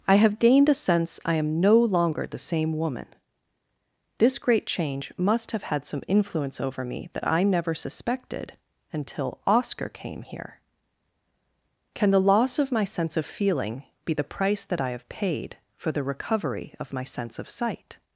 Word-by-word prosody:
I 195 - +8
have 210 +1 +5
gained 265 +5 +7
a 295 - +7
sense 170 - 0
I 165 - +2
am 155 0 0
no 205 +5 +7
longer 175 -8 +2
the - - -9
same 160 -2 -1
woman. 155 -6 -3 1.1
This 255 +4 +5
great 235 -5 +2
change 140 -5 -3
must 215 +5 +1
have 220 -3 -3
had 145 -2 -3
some 145 -2 -6
influence 180 -9 0
over 130 -1 -3
me 125 +7 -7
that - - -4
I 165 +3 +3
never 175 -4 +2
suspected 245 +10 -4 0.4
until 145 -4 -5
Oscar 235 +5 +2
came - - -10
here. - - -12 1.3
Can 205 -2 +3
the 195 -1 +6
loss 210 +9 +4
of 280 -2 +1
my 225 -3 +2
sense 170 -5 -3
of 160 -2 0
feeling 135 - -2 0.2
be 160 - 0
the 145 -1 -1
price 195 +7 -1
that 175 -4 -3
I 130 -1 -1
have 125 0 -10
paid 190 -7 -4 0.2
for 160 - -2
the 145 -2 -2
recovery 140 - -3
of 135 - -9
my 130 -1 -3
sense 120 -3 -8
of - - -9
sight? - - -5
170 Hz, 175 wpm, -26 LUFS, 145-210 Hz, 1.3 s, I